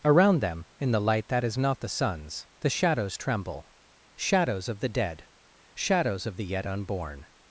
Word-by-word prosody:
Around 175 +5 +8
them, 85 -7 -3
in 135 -3 0
the 110 - +3
light 110 +1 +1
that 125 -1 +1
is 120 0 -1
not 135 0 +1
the - - -6
sun's, 80 -5 -3
the - - +2
shadows 100 -2 +1
tremble 115 -8 -4 0.5
shadows 165 - +1
of 110 -3 -5
the 130 - -1
dead, 100 -9 -2 0.5
shadows 95 +1 +1
of 100 -5 -6
the 110 - -4
yet 95 +1 -3
unborn. 95 -7 -6
105 Hz, 175 wpm, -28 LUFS, 95-125 Hz, 0.5 s, Around